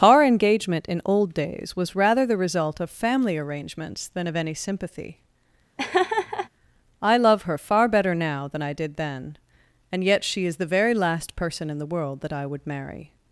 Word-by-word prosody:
Our 290 +4 +11
engagement 210 - +3
in 170 -1 -4
old 200 -1 +3
days 155 -3 -5
was 180 -1 -3
rather 220 +7 +5
the 230 -4 +1
result 170 -4 -1
of 175 -2 -4
family 230 -6 0
arrangements 145 +2 -8
than 180 -1 -5
of 170 -1 -5
any 160 -2 -2
sympathy. 185 +2 -8 1.8
I 220 +3 +6
love 220 -4 +6
her 160 -4 -3
far 215 - +3
better 200 -4 +3
now 150 -5 -2
than 150 +2 -7
I 145 0 -4
did 150 0 -7
then, 150 -2 -7 0.5
and 185 0 -2
yet 200 +1 +4
she 190 -3 -1
is 170 -2 -3
the 185 - -3
very 200 +7 +3
last 165 -7 -1
person 165 -2 -5
in 150 - -7
the 150 - -7
world 145 -5 -5
that 155 0 -7
I 140 -1 -5
would 145 +1 -9
marry. 140 -2 -10
170 Hz, 185 wpm, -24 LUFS, 150-205 Hz, 1.8 s, Our